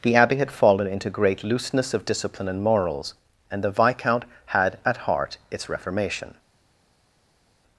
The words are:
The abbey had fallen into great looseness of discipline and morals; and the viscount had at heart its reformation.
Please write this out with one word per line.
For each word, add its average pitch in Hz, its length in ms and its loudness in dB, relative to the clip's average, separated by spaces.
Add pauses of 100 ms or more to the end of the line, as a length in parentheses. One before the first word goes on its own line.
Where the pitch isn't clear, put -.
The 120 120 4
abbey 120 220 6
had 139 140 -2
fallen 101 360 4
into 98 240 -6
great 98 320 0
looseness 123 500 -2
of 104 120 -4
discipline 98 440 -6
and 95 140 -4
morals; 90 500 0 (380)
and 101 120 -6
the 104 60 0
viscount 120 560 2 (220)
had 95 360 0
at 123 140 -2
heart 71 400 -4 (140)
its - 180 -10
reformation. 92 640 -6 (1500)